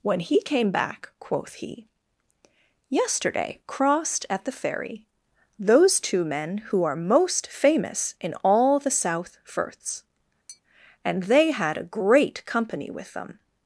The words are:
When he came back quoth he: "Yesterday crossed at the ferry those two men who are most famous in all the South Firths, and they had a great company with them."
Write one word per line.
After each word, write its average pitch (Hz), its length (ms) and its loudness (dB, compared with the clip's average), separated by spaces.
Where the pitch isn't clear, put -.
When 185 180 -2
he 226 220 2
came 240 300 0
back - 480 -4
quoth - 340 -6
he: - 340 -14
"Yesterday - 760 -2
crossed 294 640 0
at 190 140 -4
the 269 60 -4
ferry - 540 -8
those 254 400 6
two 180 260 -2
men 156 320 -6
who 196 260 -2
are 147 120 -2
most 220 500 2
famous - 720 0
in 175 140 -6
all 247 360 4
the 277 100 -4
South 175 540 -2
Firths, - 600 -8
and 180 200 -2
they 285 280 4
had 170 260 -2
a - 140 -10
great 220 560 2
company 226 460 -4
with - 220 -14
them." - 260 -12